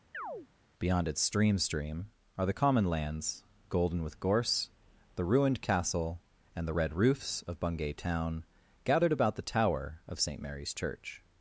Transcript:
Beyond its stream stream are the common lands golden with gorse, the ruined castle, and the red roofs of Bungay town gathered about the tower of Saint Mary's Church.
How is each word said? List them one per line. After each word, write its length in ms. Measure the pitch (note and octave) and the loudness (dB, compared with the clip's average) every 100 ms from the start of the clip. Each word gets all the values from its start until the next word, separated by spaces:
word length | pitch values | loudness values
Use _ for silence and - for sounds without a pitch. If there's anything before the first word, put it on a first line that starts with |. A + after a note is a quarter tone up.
| _ - - B4 C#4+ _ _ _ | _ -14 -10 -10 -14 _ _ _
Beyond 300 | F2+ F2+ D#2+ | 0 2 2
its 140 | D2+ | 0
stream 360 | - G#2 G#2+ G2 | 0 4 4 4
stream 520 | - D#2 D2+ D#2+ G2+ _ _ - | 0 -2 -2 -6 -8 _ _ -2
are 60 | |
the 80 | F#2 | -2
common 320 | - C#3 B2+ | 2 4 4
lands 600 | F#2+ D#2+ D2+ D#2 - - - _ - | 4 2 0 -2 -6 -8 -18 _ -2
golden 340 | F2+ F2 E2+ | 2 2 2
with 160 | D#2+ - | -4 -2
gorse, 500 | F#2 G#2+ A#2+ - - _ - - _ - | 2 2 2 -4 -4 _ -20 -20 _ -4
the 80 | |
ruined 380 | F2 B2+ C#3 B2 | 2 4 4 0
castle, 580 | - F#2 F2 F2 E2 F2 _ _ _ | 0 0 2 -2 -2 -6 _ _ _
and 140 | - E2 | -6 -2
the 60 | |
red 240 | E2 D#2 | 0 0
roofs 480 | D#2+ B2 C#3+ - - | 4 2 2 -4 -8
of 180 | - E2+ | -8 -4
Bungay 340 | E2+ E2 D2 | -2 -2 -4
town 520 | C#2+ F2 E2+ E2 E2 - _ _ _ - | -2 -2 0 0 -4 -8 _ _ _ 0
gathered 260 | D3+ E3+ | 2 2
about 240 | C#3+ A2+ G#2 | 2 2 0
the 60 | |
tower 580 | - A2+ G#2+ D2 C#2+ D#2+ - | -4 2 2 2 -4 -10 -12
of 120 | - | -4
Saint 220 | - C#2+ | -4 -4
Mary's 320 | C#2+ C#2+ C#2+ | -8 -8 -10
Church. 500 | - D#2+ - - - _ _ | -4 -6 -6 -14 -16 _ _